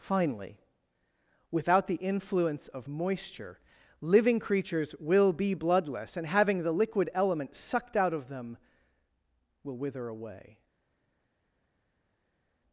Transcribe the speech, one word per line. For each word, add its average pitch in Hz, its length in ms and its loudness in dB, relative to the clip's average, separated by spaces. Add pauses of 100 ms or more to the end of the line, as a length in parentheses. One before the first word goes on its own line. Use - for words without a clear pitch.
Finally, 135 580 -2 (920)
without 175 340 4
the 180 120 -2
influence 185 720 0
of 127 200 -10
moisture, 147 720 -6 (420)
living 220 380 6
creatures 175 580 -2
will 190 360 4
be 196 200 0
bloodless 156 640 0
and, 165 100 -4
having 190 380 2
the 160 80 0
liquid 185 420 0
element 180 400 0
sucked - 440 -4
out 185 160 2
of 135 160 -8
them, 120 280 -10 (1080)
will 135 120 -8
wither 127 300 -6
away. 110 540 -12 (2000)